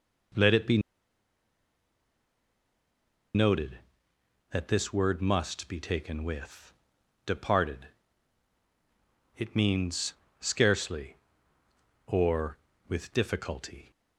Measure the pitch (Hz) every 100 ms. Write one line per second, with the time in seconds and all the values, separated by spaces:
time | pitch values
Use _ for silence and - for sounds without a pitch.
0 | _ _ _ 110 101 110 110 113 - _
1 | _ _ _ _ _ _ _ _ _ _
2 | _ _ _ _ _ _ _ _ _ _
3 | _ _ _ 101 107 90 69 62 _ _
4 | _ _ _ _ _ 92 - 104 - 101
5 | 95 87 95 95 82 - - 90 - 85
6 | - 78 80 76 71 - - _ _ _
7 | _ _ - 95 - 98 76 67 - _
8 | _ _ _ _ _ _ _ _ _ _
9 | _ _ _ - 113 107 104 95 90 -
10 | - - _ _ - - 110 95 - 80
11 | 69 - _ _ _ _ _ _ _ _
12 | - 95 85 82 78 - _ _ _ 85
13 | - 123 104 95 - 78 - 76 - _
14 | _